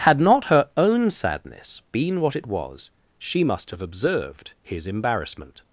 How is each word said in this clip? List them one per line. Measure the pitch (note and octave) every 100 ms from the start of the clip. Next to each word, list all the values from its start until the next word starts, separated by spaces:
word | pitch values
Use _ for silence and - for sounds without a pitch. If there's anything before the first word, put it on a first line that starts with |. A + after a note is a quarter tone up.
Had | D#3+ D3
not | F3 C4
her | - D3+ - -
own | G3 A#3+ A3+
sadness | - F#2 D2 - G#1+ - - _
been | A2+ E3 F#3
what | D#3 -
it | A#2+
was | F#2 C2+ C2+ - _ _ _
she | - F3
must | D#3+ F#2+ -
have | E2+
observed | F2+ F2+ C#3 E3+ C#2 - - _
his | - F2 F#2
embarrassment. | G#2 A#2 A2 D#2+ - D2 - _